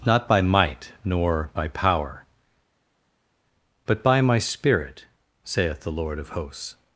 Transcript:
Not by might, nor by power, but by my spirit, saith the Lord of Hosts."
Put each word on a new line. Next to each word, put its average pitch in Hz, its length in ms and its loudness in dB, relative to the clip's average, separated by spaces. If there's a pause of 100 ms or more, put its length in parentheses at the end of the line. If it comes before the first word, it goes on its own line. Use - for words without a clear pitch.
Not 117 220 2
by 104 140 4
might, 92 520 2 (120)
nor 87 480 -2
by 80 140 -4
power, 76 580 -2 (1600)
but - 180 -2
by 131 160 4
my 127 180 2
spirit, 90 680 -2 (400)
saith 82 380 -4
the 85 100 -6
Lord 78 260 -6
of 73 120 -12
Hosts." - 460 -12 (200)